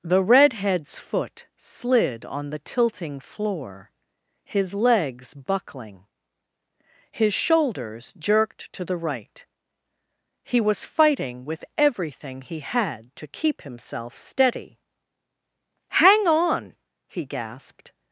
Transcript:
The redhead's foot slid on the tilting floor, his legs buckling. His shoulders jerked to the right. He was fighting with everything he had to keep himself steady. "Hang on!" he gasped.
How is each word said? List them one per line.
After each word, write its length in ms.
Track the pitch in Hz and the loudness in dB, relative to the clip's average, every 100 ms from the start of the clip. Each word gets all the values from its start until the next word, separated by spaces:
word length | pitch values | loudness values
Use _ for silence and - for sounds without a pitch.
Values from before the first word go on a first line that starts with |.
The 200 | 165 185 | 2 2
redhead's 720 | 185 254 285 226 196 180 143 - | 6 8 6 4 0 0 -2 -14
foot 480 | - 196 123 - - | -4 -2 -2 -8 -20
slid 680 | _ - - 240 247 160 117 | _ -12 -8 2 4 4 -2
on 260 | - 139 147 | -6 -6 -4
the 80 | 151 | -6
tilting 640 | - - 233 - 156 139 | -4 2 2 0 -8 -8
floor, 720 | - - 208 180 113 95 - _ _ _ _ _ | -12 -6 -4 -4 -6 -12 -18 _ _ _ _ _
his 300 | _ 202 185 | _ -2 0
legs 600 | 202 240 226 147 123 127 | 0 2 2 0 -6 -16
buckling. 720 | 139 131 196 - 139 110 95 95 _ _ _ _ _ _ _ _ _ _ | -12 -4 -4 -4 -12 -12 -16 _ _ _ _ _ _ _ _ _ _ _
His 220 | - 214 | 0 0
shoulders 800 | - - 330 285 156 110 113 - - | 2 2 2 2 -2 -8 -10 -14 -8
jerked 560 | - 214 220 - - | 2 2 2 -4 -16
to 100 | - | -10
the 120 | 175 180 | -6 -4
right. 480 | 165 127 - - - _ _ _ _ _ _ _ _ _ | -2 -4 -8 -20 -20 _ _ _ _ _ _ _ _ _
He 160 | - 247 | -2 0
was 240 | 208 202 | 2 0
fighting 600 | - - 302 285 135 123 | -2 2 4 4 -4 -6
with 200 | 131 160 - - | -8 -10 -8 2
everything 640 | 196 185 160 - 139 131 | 2 2 -6 -6 -10 -10
he 180 | 127 160 | -8 -10
had 540 | - 247 185 113 117 - | -2 0 0 -4 -12 -16
to 100 | - | -14
keep 360 | - 311 - | -2 -2 -2
himself 540 | 147 120 - 127 120 - | -10 -12 -8 -8 -8 -12
steady. 640 | - - 262 143 85 _ _ _ _ _ _ _ _ _ _ _ _ | -10 2 2 2 -14 _ _ _ _ _ _ _ _ _ _ _ _
"Hang 400 | - 339 427 392 | 4 6 6 4
on!" 480 | 311 349 160 101 - _ _ _ | 2 2 0 -4 -20 _ _ _
he 180 | 190 139 | -8 -6
gasped. 680 | 131 110 127 - - - _ _ | -6 -6 -10 -16 -20 -20 _ _